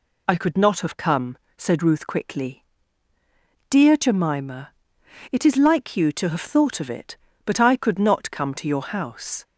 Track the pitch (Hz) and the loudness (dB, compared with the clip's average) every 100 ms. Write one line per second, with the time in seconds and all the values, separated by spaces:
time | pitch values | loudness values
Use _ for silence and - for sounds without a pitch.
0 | _ _ - 175 180 190 208 190 165 - | _ _ -2 0 0 4 2 2 -8 -4
1 | 170 143 123 127 _ _ - 160 165 151 | 0 0 -2 -10 _ _ -2 2 2 0
2 | - - - 143 131 - _ _ _ _ | -2 -8 -6 -8 -8 -10 _ _ _ _
3 | _ _ _ _ _ _ _ 269 294 302 | _ _ _ _ _ _ _ 4 6 6
4 | 269 196 165 143 135 131 143 _ _ _ | 2 2 0 -2 -6 -12 -14 _ _ _
5 | _ - - 247 311 269 294 320 - - | _ -20 -6 0 2 4 2 2 -2 -2
6 | 156 - 180 165 - 294 294 - 131 117 | -2 0 -4 -4 -2 0 0 -2 -8 -8
7 | - - _ _ - 202 240 262 - 185 | -12 -20 _ _ -6 2 2 4 0 0
8 | 208 202 - - 139 135 151 143 135 208 | 2 2 -2 -6 -6 -4 -4 -4 -4 -6
9 | 135 110 - - - | -8 -10 -10 -10 -10